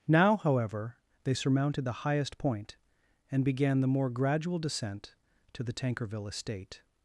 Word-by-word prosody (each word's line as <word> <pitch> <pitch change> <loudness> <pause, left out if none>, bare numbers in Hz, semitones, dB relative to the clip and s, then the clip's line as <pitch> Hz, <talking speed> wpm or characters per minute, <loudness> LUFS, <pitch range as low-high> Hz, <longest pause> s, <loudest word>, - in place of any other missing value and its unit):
Now, 185 +8 +8
however, 115 - 0 0.3
they 135 - +1
surmounted 140 +2 +2
the 125 -3 -5
highest 145 -2 0
point 110 -8 -3 0.6
and 135 0 +2
began 135 0 +3
the 130 - +2
more 135 0 +2
gradual 150 +8 0
descent 115 -10 -5 0.4
to - - -6
the 120 0 -5
Tankerville 115 -5 -4
estate. 100 -1 -8
135 Hz, 145 wpm, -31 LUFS, 115-145 Hz, 0.6 s, Now